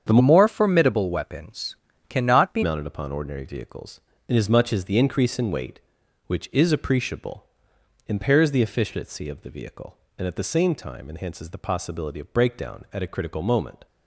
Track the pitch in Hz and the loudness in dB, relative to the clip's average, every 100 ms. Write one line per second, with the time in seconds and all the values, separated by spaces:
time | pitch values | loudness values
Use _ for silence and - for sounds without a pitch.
0 | - 113 127 165 214 - 214 175 143 107 | 6 6 8 8 6 4 2 4 4 2
1 | 92 85 73 73 82 - - - _ _ | -2 -4 -6 -12 -14 -14 -14 -16 _ _
2 | _ 135 123 127 180 220 87 78 73 - | _ -2 4 4 4 0 -2 -2 -6 -8
3 | 71 71 71 69 67 69 57 - - - | -6 -6 -6 -8 -10 -12 -12 -14 -16 -20
4 | _ _ - 120 101 120 120 104 90 101 | _ _ -2 0 4 2 2 -2 0 2
5 | 135 - 127 - 113 71 62 - _ _ | 2 2 0 0 -4 -4 -6 -14 _ _
6 | _ _ _ 87 - 127 170 151 - 131 | _ _ _ -6 -2 0 2 0 0 -2
7 | - 76 - - _ _ _ _ _ _ | -2 -8 -10 -14 _ _ _ _ _ _
8 | - 101 - 143 160 139 110 - 107 - | -6 -4 4 4 4 2 0 0 -2 -4
9 | - - 73 71 - 71 57 - - _ | -10 -10 -10 -10 -12 -12 -12 -14 -16 _
10 | _ - 92 85 95 160 180 151 - 60 | _ -6 -6 -4 -2 0 0 -2 -8 -12
11 | 65 78 92 - 82 90 - 90 - 82 | -12 -10 -10 -10 -12 -10 -4 -4 -4 -6
12 | 76 73 - - 123 - 60 - - 101 | -6 -8 -4 2 2 0 -12 -12 -12 -8
13 | 92 - 80 80 95 120 64 - - _ | -6 -4 -4 -4 0 0 -2 -12 -20 _